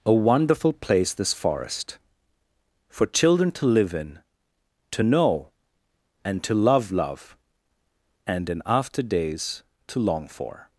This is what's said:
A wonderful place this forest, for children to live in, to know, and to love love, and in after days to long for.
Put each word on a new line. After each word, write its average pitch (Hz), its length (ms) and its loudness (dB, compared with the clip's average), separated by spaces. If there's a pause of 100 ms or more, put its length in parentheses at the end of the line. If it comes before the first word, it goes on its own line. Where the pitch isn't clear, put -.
A 110 100 4
wonderful 147 600 2
place 92 400 0
this - 180 -4
forest, - 680 -6 (880)
for - 160 0
children 175 460 2
to - 160 -2
live 110 260 4
in, 76 240 -10 (720)
to - 140 -2
know, 113 480 2 (760)
and 98 180 -4
to - 120 -2
love 110 360 2
love, 76 460 -6 (880)
and 90 220 -4
in 85 180 -6
after 127 360 -2
days 85 600 -4 (260)
to - 120 -6
long 82 260 -2
for. - 420 -12 (100)